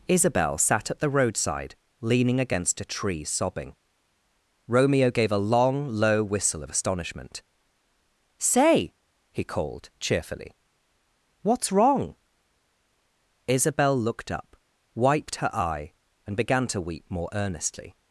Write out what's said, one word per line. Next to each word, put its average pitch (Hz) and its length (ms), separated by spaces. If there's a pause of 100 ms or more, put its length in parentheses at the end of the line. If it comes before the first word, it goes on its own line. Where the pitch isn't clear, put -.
Isabel 98 500
sat - 340
at - 100
the 151 100
roadside, 104 640 (260)
leaning 123 380
against 92 400
a 104 40
tree, 85 400
sobbing. 73 520 (880)
Romeo 131 440
gave 113 200
a 104 80
long, 123 500
low 110 360
whistle 95 400
of 69 60
astonishment. 82 720 (960)
"Say," 202 540 (400)
he 95 120
called, 71 460 (100)
cheerfully, - 540 (880)
"what's 226 280
wrong?" 202 440 (1300)
Isabel 139 520
looked 113 320
up, - 240 (400)
wiped 135 420
her - 160
eye, 80 400 (320)
and 101 120
began 123 320
to 101 120
weep 82 280
more 85 240
earnestly. 98 600 (160)